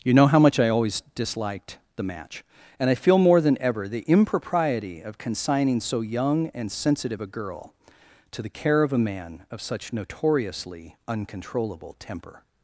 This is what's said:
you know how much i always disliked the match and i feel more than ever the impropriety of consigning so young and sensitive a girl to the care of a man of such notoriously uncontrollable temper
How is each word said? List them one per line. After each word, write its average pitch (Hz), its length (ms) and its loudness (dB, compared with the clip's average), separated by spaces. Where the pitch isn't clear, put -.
you 127 120 4
know 139 100 10
how 147 140 6
much 151 200 6
i 117 80 4
always 113 340 -2
disliked 104 640 -8
the - 60 -8
match 87 420 -10
and 127 100 2
i 131 60 4
feel 185 240 4
more 175 200 8
than 151 220 4
ever 110 260 -2
the 110 200 -6
impropriety 151 920 2
of 107 180 -12
consigning 135 600 0
so 117 220 -4
young 135 540 -2
and 117 160 -8
sensitive 120 500 -2
a 107 60 -6
girl 95 480 -10
to - 100 -10
the 107 60 -8
care 151 340 0
of 139 120 2
a 127 40 2
man 92 440 -2
of 113 80 -12
such - 320 -8
notoriously 95 1040 -4
uncontrollable 104 920 -6
temper 80 440 -14